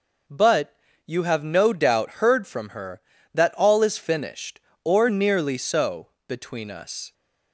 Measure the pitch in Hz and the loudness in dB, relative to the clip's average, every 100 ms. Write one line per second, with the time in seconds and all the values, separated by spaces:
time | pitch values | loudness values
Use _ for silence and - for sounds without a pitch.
0 | _ _ _ 143 220 180 147 _ _ _ | _ _ _ 2 4 4 0 _ _ _
1 | - 165 175 160 151 170 220 180 143 113 | -6 -4 0 -2 0 2 2 2 2 2
2 | 104 - 226 254 196 123 107 110 95 90 | -2 0 2 2 -2 -10 -10 -12 -12 -12
3 | _ _ _ 156 165 - 202 214 214 - | _ _ _ 0 0 2 4 4 2 -2
4 | - 160 98 - - - _ _ 156 196 | -4 -4 -4 -12 -16 -16 _ _ 0 2
5 | 233 196 202 196 143 127 - 160 120 85 | 2 2 0 0 -2 -4 -2 -2 -2 -6
6 | - _ _ 123 - 123 104 90 80 - | -16 _ _ -12 -10 -12 -10 -12 -14 -16
7 | - _ _ _ _ | -16 _ _ _ _